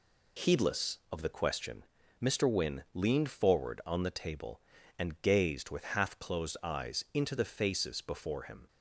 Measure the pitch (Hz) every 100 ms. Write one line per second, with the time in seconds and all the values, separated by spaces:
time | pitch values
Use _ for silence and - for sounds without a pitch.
0 | _ _ _ - - 175 80 - - -
1 | _ 80 78 - 76 - - 53 - _
2 | _ _ 120 - 135 104 78 67 - 90
3 | 104 139 143 - 95 85 64 - - 87
4 | 90 - 85 76 - 55 _ - - -
5 | 87 73 98 101 87 71 - 73 - 101
6 | 98 - - 87 80 - 85 73 62 -
7 | - 143 143 123 110 - 101 95 - -
8 | - 73 80 71 - 104 62 _